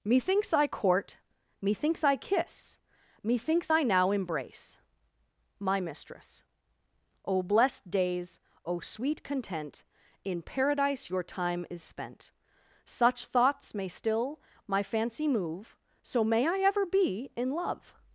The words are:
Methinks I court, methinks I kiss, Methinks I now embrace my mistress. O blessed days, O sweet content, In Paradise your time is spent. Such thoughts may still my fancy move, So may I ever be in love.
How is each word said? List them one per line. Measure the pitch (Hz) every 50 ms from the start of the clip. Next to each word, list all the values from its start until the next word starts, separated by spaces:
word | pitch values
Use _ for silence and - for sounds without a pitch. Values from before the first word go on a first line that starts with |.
| _
Methinks | 208 240 262 - - 381 403 403 -
I | 339 294 294
court, | 285 - - - 185 175 196 - - - _ _ _ _ _ _ _ _ _
methinks | - 196 208 - - 311 330 - 320
I | 285 277
kiss, | 269 - - 392 381 - - - - - - - _ _ _ _ _ _ _ _ _
Methinks | - 214 247 226 - - 320 339 -
I | - 311 330
now | 302 240 190 185 185 190
embrace | 202 202 185 170 165 143 123 82 - - - - - - _ _ _ _ _ _ _ _ _ _ _ _ _ _ _
my | _ 196 190 196 196
mistress. | 180 170 143 - - - - - - - - - _ _ _ _ _ _ _ _ _ _ _ _ _ _ _ _ _
O | - 190 185
blessed | 180 175 202 214 247 269 - - _ 180
days, | 160 190 180 180 180 180 180 - - - _ _ _ _ _
O | 165 175 170
sweet | - - - - 240 277 311 - _
content, | - 285 269 233 - 180 160 151 143 - - - _ _ _ _ _ _ _
In | _ 196 180 170
Paradise | - - - 262 262 285 285 262 277 285 285 254 - -
your | 180 190 175
time | - - - 180 175 175 175 180 -
is | 175 170
spent. | - - - - 131 117 123 _ - - _ _ _ _ _ _ _ _ _ _ _
Such | - - - 240 247 247 - -
thoughts | - - 247 240 269 285 - - - -
may | 202 190 185
still | - - - 226 220 226 240 277 311 _ _ _ _ - _ -
my | 190 196
fancy | 202 - - 220 220 240 - - 302 302
move, | 262 214 180 160 160 185 220 - - _ _ _ _ _
So | _ - - 240 220
may | 220 226 226 254
I | 320 370 392
ever | 381 392 392 403 392
be | 349 - 392 381 254 185 208 269 285 _
in | - 247 262
love. | 277 330 349 - - - - - - - _ _